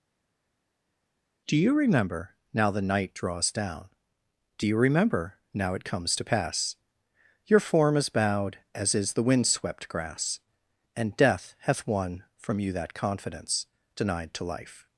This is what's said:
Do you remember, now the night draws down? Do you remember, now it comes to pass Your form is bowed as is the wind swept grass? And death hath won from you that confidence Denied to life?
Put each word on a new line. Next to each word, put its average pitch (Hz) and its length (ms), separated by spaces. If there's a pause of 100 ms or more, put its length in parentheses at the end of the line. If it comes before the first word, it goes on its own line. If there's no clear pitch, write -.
(1500)
Do 147 100
you 220 180
remember, 113 640 (180)
now 107 160
the 101 100
night 98 320
draws 87 400
down? 92 380 (680)
Do 104 100
you 107 120
remember, 131 640 (160)
now 92 180
it - 100
comes 87 320
to - 100
pass - 500 (720)
Your 214 140
form 151 340
is 147 140
bowed 101 480 (180)
as 101 180
is 101 200
the 123 100
wind 123 240
swept - 400
grass? - 540 (560)
And 110 200
death 117 440
hath - 260
won 95 380 (120)
from 101 220
you 98 140
that 85 200
confidence - 720 (280)
Denied 85 380
to - 100
life? - 420 (120)